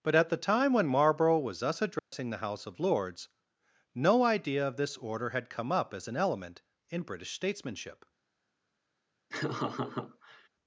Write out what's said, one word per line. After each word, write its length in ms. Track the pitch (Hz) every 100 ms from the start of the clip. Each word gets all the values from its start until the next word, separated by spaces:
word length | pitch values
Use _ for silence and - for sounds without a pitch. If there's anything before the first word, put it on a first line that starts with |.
But 120 | 156
at 140 | 156 165
the 80 | 170
time 360 | - 226 277
when 140 | 247 160
Marlborough 520 | 131 151 147 165 165
was 200 | 127 92
thus 220 | 131 -
addressing 500 | 208 - _ - 123
the 120 | 104
House 220 | 104 104
of 140 | - 87
Lords 500 | 185 131 92 90 - _ _ _ _ _ _
no 280 | 123 160 240
idea 440 | 240 214 151 139 139
of 100 | 123
this 200 | 143 -
order 340 | 117 110 120
had 180 | 123 127
come 220 | - 117
up 240 | 180 123
as 120 | 98 101
an 80 |
element 460 | 123 190 107 87 87 _ _ _
in 120 | 170
British 300 | 165 90 90
statesmanship. 760 | - 190 202 139 98 - - - _ _ _ _ _ _ _ _ _ _ _ _ - - - 120 - 123 - - - - - _ _